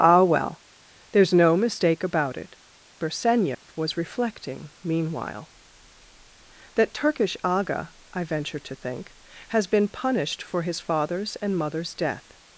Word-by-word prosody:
'Ah, 175 +2 +10
well, 165 -5 +2 0.5
there's 195 -5 +6
no 170 -1 +8
mistake 185 -6 +2
about 155 -7 0
it,' - - -11 0.5
Bersenyev 215 +6 0
was 160 0 -2
reflecting 170 - -5
meanwhile, 165 -2 -4 1.3
'that 225 -1 +3
Turkish 295 -10 +1
aga, 180 -2 -1 0.2
I 180 - -3
venture 155 -2 -4
to 135 -1 -11
think, 125 -2 -9 0.4
has 220 -4 +2
been 205 +1 +3
punished 235 - -1
for 175 -2 -3
his 175 0 -3
father's 175 +5 -2
and 200 -2 -2
mother's 160 +1 -3
death. - - -4
175 Hz, 130 wpm, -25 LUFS, 160-200 Hz, 1.3 s, Ah